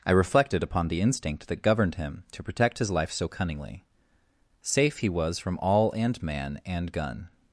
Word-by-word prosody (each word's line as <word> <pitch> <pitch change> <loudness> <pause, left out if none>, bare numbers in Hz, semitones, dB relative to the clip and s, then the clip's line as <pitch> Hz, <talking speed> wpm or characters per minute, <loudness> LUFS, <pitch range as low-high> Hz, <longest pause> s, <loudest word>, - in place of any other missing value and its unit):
I - - +2
reflected 95 +10 +5
upon 85 -3 -1
the 85 +2 -2
instinct 100 - 0
that - - -5
governed 110 -5 +3
him 75 -2 -8
to - - -12
protect 120 0 +1
his 115 - 0
life 80 -4 -1
so - - -2
cunningly. 75 -5 -7 0.8
Safe 145 +2 +3
he 110 - +1
was 85 -1 -1
from 90 -2 -5
all 105 +4 +4
and 115 +2 -1
man 70 -2 -5
and 85 -2 -5
gun! 75 -7 -6
90 Hz, 185 wpm, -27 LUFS, 80-110 Hz, 0.8 s, reflected